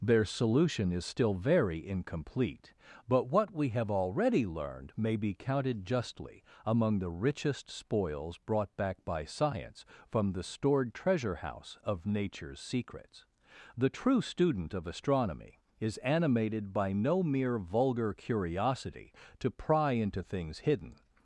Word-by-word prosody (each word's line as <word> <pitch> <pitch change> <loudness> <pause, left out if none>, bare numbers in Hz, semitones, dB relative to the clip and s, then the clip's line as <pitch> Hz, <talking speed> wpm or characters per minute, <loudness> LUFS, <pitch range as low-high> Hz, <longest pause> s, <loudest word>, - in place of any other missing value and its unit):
Their 115 -3 +6
solution 115 - +3
is 90 -1 -3
still 110 -2 +2
very 95 - +3
incomplete, 90 -5 -4 0.3
but 130 +1 +4
what 205 +10 +3
we 150 -6 0
have 115 -2 -1
already 120 - +3
learned 70 -5 -8
may 110 0 +1
be 105 -3 -2
counted 130 -2 -2
justly 125 +4 -4 0.2
among 110 -1 +3
the 95 -2 -3
richest 135 - -1
spoils 75 +4 -3
brought 105 -2 -1
back 95 -2 -3
by 80 -5 -3
science 150 - -3 0.2
from 100 -3 +1
the 90 0 -5
stored 135 +5 +1
treasure 180 - +1
house 75 - -10
of 105 -3 -3
Nature's 100 -9 -3
secrets. 125 -3 -7 0.5
The 130 +2 +3
true 250 - +3
student 150 - +1
of 95 -4 -5
astronomy 130 - -1 0.2
is 110 -1 -3
animated 115 - +2
by 100 -2 +1
no 110 - +3
mere 135 -7 +1
vulgar 110 +2 +1
curiosity 105 +3 -2 0.2
to - - -1
pry 155 -2 +3
into 105 -6 0
things 85 -4 -7
hidden. - - -1
110 Hz, 140 wpm, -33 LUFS, 95-135 Hz, 0.5 s, Their